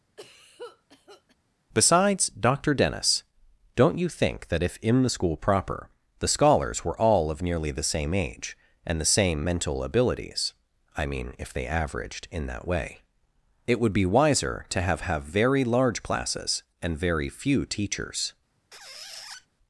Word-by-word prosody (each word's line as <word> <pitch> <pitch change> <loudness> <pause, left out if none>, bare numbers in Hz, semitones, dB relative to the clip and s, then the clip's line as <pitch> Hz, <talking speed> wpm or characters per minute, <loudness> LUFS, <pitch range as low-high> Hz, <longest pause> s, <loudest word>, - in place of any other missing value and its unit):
Besides, 195 +3 +6
Doctor 140 +5 +2
Dennis, - - +3 0.5
don't - - +5
you 175 -1 -1
think - - -3
that 85 -1 -1
if 90 - -2
in 120 +4 +4
the 125 - +1
school 90 -8 -1
proper, - - -2 0.3
the - - -3
scholars - - +4
were - - -5
all 105 -8 +4
of 80 +2 -8
nearly 85 -4 -3
the 70 - -7
same 75 +2 -1
age 100 -3 -4 0.3
and 85 -2 -2
the 80 +1 +5
same 85 -8 +2
mental 85 -6 -2
abilities 65 - -1 0.4
I 75 - -3
mean 65 -3 -7
if - - -11
they 65 - -6
averaged 80 +1 -5
in 75 - -7
that 65 -1 -10
way - - -4 0.7
it 120 0 +2
would 115 -3 +3
be 95 -1 +2
wiser 130 +9 +3
to - - -1
have - - -1
have 75 -2 -3
very 125 - +2
large 120 - +1
classes - - -2 0.2
and 85 -2 -4
very 75 -4 -2
few 135 - -1
teachers?" 105 -2 -4
90 Hz, 145 wpm, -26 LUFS, 75-120 Hz, 0.7 s, Besides